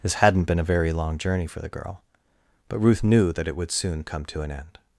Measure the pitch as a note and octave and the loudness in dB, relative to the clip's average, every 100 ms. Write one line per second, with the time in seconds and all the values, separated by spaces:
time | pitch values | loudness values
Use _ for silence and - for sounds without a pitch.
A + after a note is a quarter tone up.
0 | F#2+ - G#2+ F#2+ E2+ E2+ E2 F2 E2 D#2+ | -2 4 4 6 2 0 2 2 2 0
1 | D#2+ D#2+ F#2 F#2 D#2+ - - - - F#2+ | -4 -4 -2 -2 -4 -8 -10 -10 -12 -14
2 | _ _ _ _ _ _ _ - A2 A2 | _ _ _ _ _ _ _ 2 4 4
3 | G#2 A2+ F2+ E2 D#2+ D2 E2+ - F#2+ D#2+ | 4 4 4 0 -4 -6 -6 -4 -4 -6
4 | D2+ D#2 D2+ D#2 D2+ C#2+ D#2 - _ | -6 -8 -8 -8 -8 -10 -14 -20 _